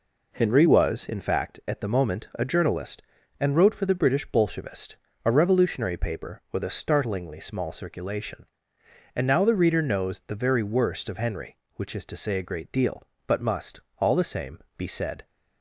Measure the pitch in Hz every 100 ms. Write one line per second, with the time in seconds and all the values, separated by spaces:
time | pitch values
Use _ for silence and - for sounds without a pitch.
0 | _ _ _ - 107 127 165 107 76 -
1 | - 104 - 80 69 - - 113 101 123
2 | 127 95 - - 131 175 160 85 - -
3 | _ _ _ _ 143 143 202 - 185 185
4 | 143 139 - 120 104 - - - - -
5 | _ _ 117 127 175 185 180 - 104 87
6 | - 82 - - _ 98 92 - - 147
7 | 123 95 87 76 - 98 82 - 90 -
8 | 92 104 - - - _ _ _ _ -
9 | _ - 131 143 208 208 170 160 151 101
10 | 95 92 - 107 127 127 104 117 110 -
11 | - 104 117 92 60 _ _ - 101 101
12 | - 90 - 95 87 87 - 131 127 -
13 | _ _ - 143 117 90 - - _ _
14 | 101 147 175 87 67 80 _ - 87 -
15 | 85 - _ _ _ _